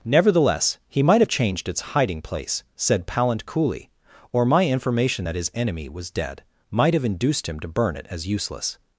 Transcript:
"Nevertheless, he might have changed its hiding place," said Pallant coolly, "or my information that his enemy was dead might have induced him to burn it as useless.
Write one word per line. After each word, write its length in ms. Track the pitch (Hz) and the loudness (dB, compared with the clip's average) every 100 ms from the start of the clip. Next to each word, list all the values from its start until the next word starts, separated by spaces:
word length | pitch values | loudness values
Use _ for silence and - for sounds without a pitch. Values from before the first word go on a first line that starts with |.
"Nevertheless, 760 | 110 143 202 170 131 76 - - _ | 4 4 6 6 4 2 -2 -4 _
he 140 | 143 | 0
might 180 | 143 226 | 4 4
have 80 | 226 | 4
changed 400 | - 113 92 - | 2 0 0 -4
its 240 | 87 - | -6 -2
hiding 300 | 147 117 80 | 0 0 -2
place," 420 | - 82 65 - _ - | -8 -8 -6 -8 _ -6
said 320 | - 104 - | 0 0 0
Pallant 380 | - 123 113 - | -2 0 -2 -4
coolly, 440 | 160 147 65 - _ _ - - | -2 0 -2 -12 _ _ -20 -4
"or 140 | 123 120 | 0 4
my 220 | 160 175 | 4 4
information 580 | 131 135 120 127 - | 0 0 0 0 0
that 140 | 85 87 | -4 -4
his 160 | 85 | -6
enemy 340 | - 117 82 71 | -4 -4 -4 -8
was 220 | 82 87 | -10 -8
dead 320 | - 71 69 _ _ _ | -6 -6 -10 _ _ _
might 260 | 110 147 | 0 2
have 100 | 160 | 2
induced 420 | 123 90 127 151 - | 0 0 0 0 -4
him 140 | 76 | -8
to 80 | 82 | -4
burn 260 | 80 110 | 0 0
it 120 | - - | -2 -10
as 160 | 87 87 | -8 -4
useless. 500 | 101 - 62 - - _ | -4 -4 -8 -10 -10 _